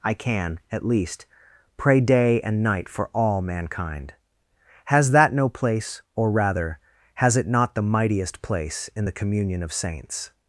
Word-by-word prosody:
'I 110 - +1
can, 90 -9 -3
at 110 -2 -5
least, 110 -6 -1 0.5
pray 135 -1 +5
day 120 -2 +4
and 110 0 -1
night 100 -5 -1
for - - -5
all 110 -4 +1
mankind. 85 -5 -7 0.7
Has 145 -2 +4
that 150 -1 +8
no 135 -1 +2
place 115 -2 -3
or 110 -1 +1
rather, 90 -7 0 0.4
has 125 -1 +4
it 130 - 0
not 120 +1 +2
the 110 - -1
mightiest 105 -3 0
place 80 -7 -5
in 105 -1 -3
the 95 - -3
communion 100 -2 -3
of 80 -2 -8
saints! 80 -4 -6
110 Hz, 160 wpm, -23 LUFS, 90-120 Hz, 0.7 s, that